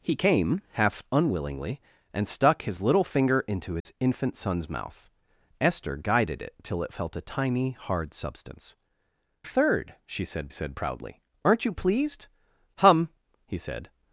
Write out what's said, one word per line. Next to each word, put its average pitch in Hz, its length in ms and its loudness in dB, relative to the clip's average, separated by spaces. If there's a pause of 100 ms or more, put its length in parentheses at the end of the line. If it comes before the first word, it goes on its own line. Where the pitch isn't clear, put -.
He - 140 0
came, 143 460 2 (120)
half 107 380 0
unwillingly, 87 680 0 (340)
and 101 140 0
stuck - 360 2
his 90 180 -4
little 151 220 4
finger 135 380 2
into 95 320 -6
his 85 260 -6
infant 127 360 0
son's 87 340 -2
mouth. - 400 -10 (500)
Esther 131 360 0
guided 90 460 0
it - 220 -14
till 87 200 -4
it - 100 -6
felt 85 220 -6
a 82 60 -6
tiny, 131 500 -2
hard 85 420 -4
substance. - 600 -10 (680)
"Third," 254 520 0 (100)
she - 200 -6
said 73 260 -8
said 71 280 -8
proudly; 60 460 -8 (220)
"aren't 226 200 4
you 226 80 -2
pleased?" 233 540 -2 (520)
"Hum!" 170 320 8 (360)
he 92 120 -8
said. - 320 -8 (220)